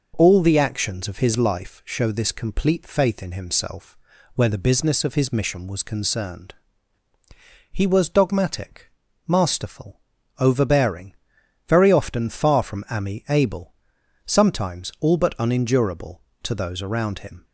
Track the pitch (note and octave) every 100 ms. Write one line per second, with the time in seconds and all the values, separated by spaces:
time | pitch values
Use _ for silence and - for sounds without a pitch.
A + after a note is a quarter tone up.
0 | _ - E3+ G3 E3 D3+ C#3 - - F2+
1 | - - B2 A2 A2+ F2+ - - - -
2 | A#2 G#2 G#2+ - A2+ - D3 E3+ - -
3 | C3 - F2+ F#2 F2 - F#2+ F2+ _ _
4 | _ - _ - A#2 G2+ B2+ B2+ D#3 C#3
5 | D3 - C3+ A2+ G2 F2+ F#2 G2 - G#2+
6 | G2+ A#2 G2 E2+ F2 - _ _ _ _
7 | _ _ _ - - - _ - F#3+ F#3+
8 | E3 - F#3 G3 F#3+ - - - - _
9 | _ _ - F3+ F3 - - - G#2+ -
10 | _ _ _ - C3 B2+ C3 C#3+ A#2+ E2+
11 | G2 _ _ _ _ _ - E3 G3 E3+
12 | - A#2+ A2+ - D3+ C#3 - G2+ - A2
13 | G2 G2+ - D3 B2 E2+ - _ _ _
14 | _ _ - - G#3 - F#2+ F2 F#2 -
15 | D3+ E3+ E3+ - A#2 B2 A#2 C3 G#2+ E2+
16 | D#2+ E2 _ _ - G2+ F2 F2+ G2 A2+
17 | A2 G2 - F2 _